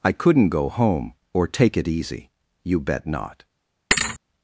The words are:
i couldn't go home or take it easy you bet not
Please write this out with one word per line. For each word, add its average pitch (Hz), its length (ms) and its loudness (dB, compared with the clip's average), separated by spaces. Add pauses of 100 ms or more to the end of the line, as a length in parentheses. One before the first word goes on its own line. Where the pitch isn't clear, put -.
i 98 80 2
couldn't 135 380 4
go 76 200 -2
home 82 440 -2 (200)
or 90 140 2
take - 300 2
it 82 100 -2
easy - 440 -8 (320)
you 87 160 0
bet 69 280 -4
not 67 360 -8 (1000)